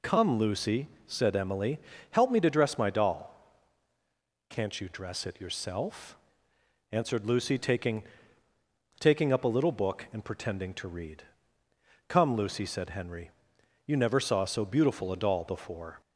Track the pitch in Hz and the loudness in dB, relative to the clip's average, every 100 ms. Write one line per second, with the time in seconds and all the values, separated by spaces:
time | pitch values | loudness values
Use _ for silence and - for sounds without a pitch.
0 | - 208 214 113 107 101 - 117 143 - | 2 2 4 4 2 0 0 -2 -4 -16
1 | - - 110 98 95 98 107 151 - - | -12 0 2 2 -2 -2 -2 -4 -10 -20
2 | - 220 254 233 165 147 143 - 104 107 | -2 2 4 4 4 4 2 2 0 4
3 | 104 82 - - _ _ _ _ _ _ | 2 0 -10 -20 _ _ _ _ _ _
4 | _ _ _ _ _ - 104 - 92 - | _ _ _ _ _ -4 -4 -6 -10 -10
5 | 92 90 92 - 90 - - 92 175 - | -10 -8 -8 -10 -10 -8 -6 -4 -6 -8
6 | - - _ _ _ _ _ _ _ 110 | -18 -20 _ _ _ _ _ _ _ -4
7 | 113 117 104 123 - 135 - 123 127 110 | -2 -2 2 0 2 0 2 0 0 -4
8 | - - - _ _ _ _ _ _ _ | -8 -20 -20 _ _ _ _ _ _ _
9 | 156 147 151 127 123 117 165 110 95 - | 4 4 4 2 2 2 0 0 -2 -2
10 | - 110 - 110 - 98 92 92 95 87 | -10 -12 -8 -6 -4 -4 -6 -8 -8 -8
11 | 80 76 - _ _ _ _ _ _ _ | -10 -14 -20 _ _ _ _ _ _ _
12 | _ 180 156 113 101 - 98 - 90 95 | _ 4 4 4 0 -2 -4 -4 -6 -8
13 | 87 85 85 _ _ _ _ _ - 147 | -8 -10 -12 _ _ _ _ _ -2 2
14 | 120 131 - 101 95 - 101 127 147 - | 4 2 2 0 0 -2 0 4 4 2
15 | 92 90 101 92 85 90 - 85 82 - | -6 0 0 0 -2 -8 -8 -10 -10 -14
16 | _ | _